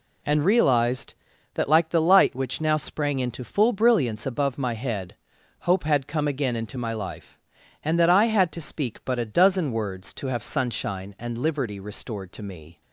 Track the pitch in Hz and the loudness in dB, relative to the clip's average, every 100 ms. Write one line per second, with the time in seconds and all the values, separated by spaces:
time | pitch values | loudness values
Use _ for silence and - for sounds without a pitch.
0 | _ _ - 151 156 233 165 120 120 131 | _ _ 0 2 4 4 4 4 2 -2
1 | - - _ _ _ - 135 156 165 165 | -8 -20 _ _ _ -6 2 2 4 0
2 | 160 190 147 127 131 - 156 156 - - | 6 6 4 0 -6 -2 0 0 -2 -4
3 | 147 135 123 - 123 - 226 202 233 214 | -2 0 -2 -4 -6 2 2 4 4 4
4 | 123 107 139 123 139 135 127 110 127 104 | 2 -2 -4 0 -2 0 -4 -2 -2 -2
5 | 92 - _ _ _ _ - 180 156 147 | -6 -14 _ _ _ _ 0 0 2 0
6 | 135 160 147 135 131 117 113 123 117 110 | 2 -2 -2 0 -2 0 -4 -4 -4 -4
7 | 95 82 - _ _ _ _ _ 151 170 | -4 -6 -14 _ _ _ _ _ -2 2
8 | 170 185 226 214 180 - - - 127 - | 4 4 4 2 0 -2 -10 -4 -4 -4
9 | - 123 113 165 190 185 151 113 104 92 | -4 -4 0 4 4 4 -2 -2 -2 -6
10 | - - 135 123 - 147 123 - 117 95 | -12 -8 -4 -4 -4 -4 -2 -4 -4 -4
11 | 95 98 120 117 147 147 117 101 98 - | -8 -8 -6 -2 -2 -2 -4 -4 -8 -10
12 | - 107 95 - 104 87 78 - _ | -8 -8 -8 -8 -8 -8 -14 -18 _